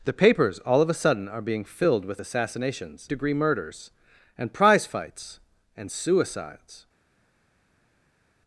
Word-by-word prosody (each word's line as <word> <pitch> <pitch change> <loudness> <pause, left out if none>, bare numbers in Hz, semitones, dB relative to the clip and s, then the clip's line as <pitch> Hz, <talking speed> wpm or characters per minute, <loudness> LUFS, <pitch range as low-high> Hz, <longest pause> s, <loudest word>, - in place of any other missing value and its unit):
The - - -3
papers, 220 +5 +4
all 125 +3 +3
of 160 - +2
a - - +2
sudden, 100 -10 0
are 115 +2 -9
being 110 -1 -4
filled 100 0 0
with 100 +1 -9
assassinations, 120 +7 -6
degree 145 0 -3
murders, 150 0 -3 0.5
and 120 -2 -7
prize 210 +2 +6
fights, - - -11 0.4
and - - -12
suicides. 380 +2 -3
130 Hz, 130 wpm, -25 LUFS, 110-155 Hz, 0.5 s, prize